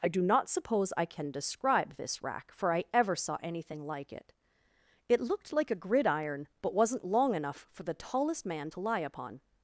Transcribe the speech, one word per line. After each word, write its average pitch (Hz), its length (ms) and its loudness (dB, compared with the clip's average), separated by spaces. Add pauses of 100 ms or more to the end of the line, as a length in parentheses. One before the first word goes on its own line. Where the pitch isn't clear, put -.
I 175 40 2
do 180 140 2
not 202 280 4
suppose 208 480 0
I 170 80 2
can 147 260 -6
describe 180 640 0
this - 260 -8
rack, - 300 -8
for 175 200 2
I 170 200 2
ever 214 220 4
saw 151 280 -4
anything 160 420 -8
like 143 280 -8
it. - 200 -14 (760)
It 240 120 6
looked 262 300 -4
like 302 200 0
a 220 40 0
gridiron 156 720 0 (140)
but 196 140 -2
wasn't 226 280 2
long 226 320 2
enough 147 360 -4
for - 120 -16
the 160 120 -4
tallest 294 520 -2
man 156 240 -4
to 175 120 -8
lie 214 200 -2
upon. 127 400 -8 (240)